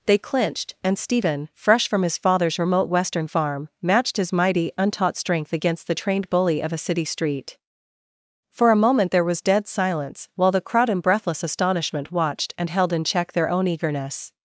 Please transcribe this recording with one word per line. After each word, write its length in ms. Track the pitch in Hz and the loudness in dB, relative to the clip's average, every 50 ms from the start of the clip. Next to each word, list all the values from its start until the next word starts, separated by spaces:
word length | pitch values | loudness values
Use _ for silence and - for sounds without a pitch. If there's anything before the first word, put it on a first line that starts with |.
| _ | _
They 100 | - 202 | 4 2
clinched, 580 | 202 - - - 262 220 160 - - - - - _ - | 2 2 -2 -2 0 0 0 -2 -6 -10 -12 -12 _ -2
and 140 | 185 196 | -2 -2
Stephen, 520 | - - - 240 240 196 170 147 143 147 - _ | -2 -2 -2 -2 0 0 0 -2 -2 -6 -10 _
fresh 340 | _ - 208 220 240 - | _ 2 4 4 4 4
from 140 | - 220 196 | 0 0 0
his 160 | 185 170 - | 0 0 -2
father's 400 | - - 190 185 185 175 165 - | 0 2 2 2 4 2 0 0
remote 320 | - 170 180 185 185 190 160 | 0 0 2 2 0 0 2
Western 380 | 180 180 180 - - 170 160 | 0 0 0 0 -4 -4 -4
farm, 440 | 151 - 165 156 147 143 139 151 - _ _ | -2 -2 -2 -2 0 -4 -6 -8 -12 _ _
matched 360 | - 170 190 233 254 - - | 0 2 2 2 2 0 -2
his 160 | 214 185 170 | -2 -2 0
mighty, 380 | - 175 180 190 185 180 170 - - - | 0 0 2 2 2 0 -2 -2 -2 -2
untaught 380 | 190 208 - - 196 175 - | -2 -2 0 0 -2 -2 -2
strength 360 | - - - 175 165 151 _ | -4 -4 -2 -2 -2 -2 _
against 340 | - 156 - 175 170 - - | -4 -2 0 0 -2 -2 -4
the 80 | - | -4
trained 360 | 170 - - 208 190 196 190 _ | -4 -2 -2 -2 -2 -2 -2 _
bully 320 | - 180 185 180 156 147 | 0 2 2 2 0 0
of 120 | - 165 | -2 -4
a 60 | 165 156 | -6 -6
city 260 | - - 170 170 160 | -4 -4 -2 -2 -2
street. 520 | - - - 165 151 143 135 - - - _ _ _ _ _ _ _ _ _ _ _ _ _ _ _ _ _ _ _ | -4 -4 -4 -2 -2 -2 -4 -8 -12 -20 _ _ _ _ _ _ _ _ _ _ _ _ _ _ _ _ _ _ _
For 200 | _ - 240 233 | _ 2 4 4
a 60 | 220 | 6
moment 340 | 208 214 240 269 254 196 175 | 6 4 4 4 2 2 2
there 140 | - 180 170 | 2 0 2
was 160 | 175 175 - | 0 -2 0
dead 260 | _ 196 190 214 208 | _ 2 2 2 0
silence 640 | - - - 185 185 175 156 143 139 - - - _ _ | -4 -4 -2 -2 -2 -2 -2 -4 -8 -10 -14 -18 _ _
while 180 | - 185 190 | 2 2 4
the 80 | 185 190 | 2 2
crowd 280 | - - - 233 247 240 | -2 0 2 2 2 2
in 120 | 202 180 | 0 0
breathless 420 | - 185 196 220 _ 180 156 - | 2 2 2 2 _ -4 -4 -4
astonishment 680 | - 156 - - 185 185 190 175 156 - - 147 139 - | -6 -6 -2 -2 0 0 0 0 -2 -4 -4 -6 -6 -4
watched 440 | 175 175 165 151 139 - - - - | -2 0 0 0 -2 -4 -8 -8 -4
and 120 | - 175 165 | -6 -6 -2
held 240 | 165 190 185 170 | 0 0 0 2
in 100 | 175 160 | 0 -2
check 300 | 160 - - 180 175 - | -2 0 -2 -2 -2 0
their 160 | _ 170 165 - | _ 0 0 2
own 180 | 175 185 185 | 0 0 0
eagerness. 680 | 180 170 156 - 156 147 143 135 139 - - - - _ _ _ _ | 0 0 -2 -2 -2 -2 -4 -4 -6 -10 -12 -14 -18 _ _ _ _